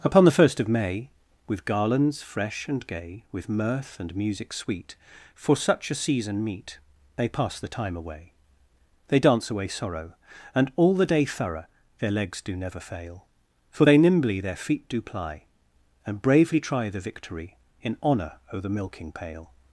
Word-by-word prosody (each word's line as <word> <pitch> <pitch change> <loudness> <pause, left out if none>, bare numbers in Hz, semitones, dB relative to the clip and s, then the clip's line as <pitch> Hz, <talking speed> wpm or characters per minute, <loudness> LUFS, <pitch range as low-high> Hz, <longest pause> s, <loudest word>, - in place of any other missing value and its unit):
Upon 190 -1 +8
the 170 - +10
first 155 -3 +6
of 125 - 0
May, 110 +1 -2 0.4
With - - -5
garlands, 130 +8 +1
fresh 105 +1 -5
and 130 -5 -4
gay, 90 +5 -11
With 90 -3 -9
mirth 115 +5 -3
and 85 -2 -9
music 105 0 -4
sweet, - - -7 0.4
for - - +3
such - - 0
a - - -2
season 110 -7 -1
meet, 100 -9 -8 0.4
They - - 0
pass - - -3
the - - -8
time 95 -3 -6
away. 85 0 -13 0.8
They 140 - +5
dance 120 -2 +4
away 100 -3 -4
sorrow, 80 -1 -7 0.4
and 130 +1 +3
all 175 +4 +6
the 190 0 +4
day 160 -4 +3
thorough 80 -10 -5 0.3
Their - - -1
legs 100 -3 -3
do 100 - -7
never 90 0 -8
fail, 85 +2 -13 0.4
For 150 - +4
they 145 -1 +10
nimbly 155 - +5
their 95 -1 -5
feet 150 - -3
do 120 -3 -3
ply, 80 -7 -9 0.6
And 105 -1 -7
bravely 155 +4 +6
try 125 -8 -2
the 100 -1 -7
victory, 85 +2 -11 0.3
In 115 -2 -4
honour 135 - +1 0.2
o' 95 - -6
the 100 - -7
milking 95 -5 -6
pail. 80 -4 -13
105 Hz, 175 wpm, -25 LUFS, 90-135 Hz, 0.8 s, the